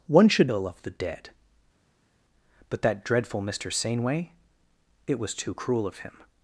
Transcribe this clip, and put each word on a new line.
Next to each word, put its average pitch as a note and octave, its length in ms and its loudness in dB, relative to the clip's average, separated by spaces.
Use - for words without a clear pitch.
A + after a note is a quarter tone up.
One F#3 220 8
should D#3+ 200 4
ill G2 180 -2
of - 140 -12
the - 80 -10
dead, F2 400 -10
but - 140 -4
that G#2 220 0
dreadful A#2 360 0
Mister G2+ 280 -6
Sainway A#2+ 640 -4
it B2 140 -2
was A2 160 -6
too - 180 -8
cruel A#2 320 -2
of F2+ 140 -8
him!' - 240 -18